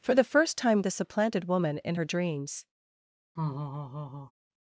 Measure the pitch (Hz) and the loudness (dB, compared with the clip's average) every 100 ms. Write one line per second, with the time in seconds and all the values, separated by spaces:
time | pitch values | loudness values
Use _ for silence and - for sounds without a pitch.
0 | - 254 240 285 320 - 247 208 190 - | 4 4 6 4 4 2 2 4 2 -4
1 | 185 - 220 196 175 185 160 147 - 170 | -4 -2 0 -2 0 0 0 -2 -4 -4
2 | 156 180 175 147 139 - - _ _ _ | -2 -2 -2 -4 -8 -12 -16 _ _ _
3 | _ _ _ - 156 135 147 143 139 143 | _ _ _ -4 -4 -4 -8 -8 -10 -10
4 | 143 139 139 _ _ _ | -10 -12 -16 _ _ _